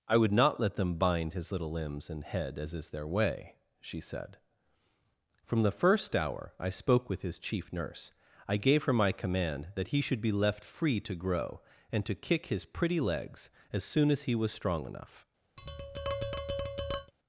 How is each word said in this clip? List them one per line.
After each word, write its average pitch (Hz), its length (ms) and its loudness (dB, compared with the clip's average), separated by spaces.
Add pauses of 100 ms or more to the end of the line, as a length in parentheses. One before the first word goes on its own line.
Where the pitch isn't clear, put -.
"I 117 100 6
would 110 140 6
not 127 280 4
let 110 160 2
them 90 220 0
bind 85 360 2
his 87 180 -6
little 82 200 -2
limbs 76 380 -4
and 76 140 -6
head 73 340 -4
as 78 160 -4
is 80 160 -8
their 76 160 -6
way," 87 520 0 (220)
she - 200 -8
said. - 400 -10 (1040)
"From 113 180 2
the 104 100 4
first - 440 2
hour 67 440 -2
I 95 120 -2
spoke - 360 2
with 92 140 -4
his 87 160 -4
chief - 340 -6
nurse, - 400 -6 (360)
I 104 100 0
gave 139 280 4
her 135 80 4
my 104 180 6
command 90 640 -2
that 95 140 -2
he 143 120 0
should 123 200 -2
be 110 100 2
left 101 340 0
free 139 360 0
to - 140 -6
grow 87 460 -2 (300)
and 107 160 0
to 101 80 0
kick - 320 -2
his 101 200 -2
pretty 170 360 0
legs 78 480 -2 (240)
as 101 100 0
soon 147 260 4
as 143 140 2
he 120 140 0
was 110 160 0
strong 82 320 -2
enough. - 420 -14 (2000)